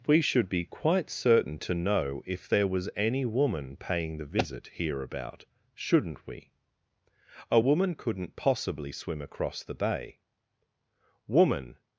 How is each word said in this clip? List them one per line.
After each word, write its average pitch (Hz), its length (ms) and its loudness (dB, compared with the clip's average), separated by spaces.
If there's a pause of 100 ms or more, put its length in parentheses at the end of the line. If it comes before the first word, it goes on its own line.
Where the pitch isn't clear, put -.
"We 156 140 6
should 113 280 2
be 87 160 0
quite - 440 0
certain 113 500 4
to - 140 -4
know 85 520 0
if 92 240 -8
there 104 180 4
was 92 280 -2
any 117 300 0
woman 107 520 -2
paying 82 400 -4
the 76 80 -6
visit 76 480 -4
hereabout, 67 720 -6 (300)
shouldn't 101 500 0
we? - 260 -12 (1000)
A 120 100 8
woman 156 380 4
couldn't 92 400 -4
possibly 73 560 -2
swim 78 280 -6
across 71 440 -6
the 71 100 -10
bay." 78 460 -4 (1080)
"Woman!" 107 480 2 (240)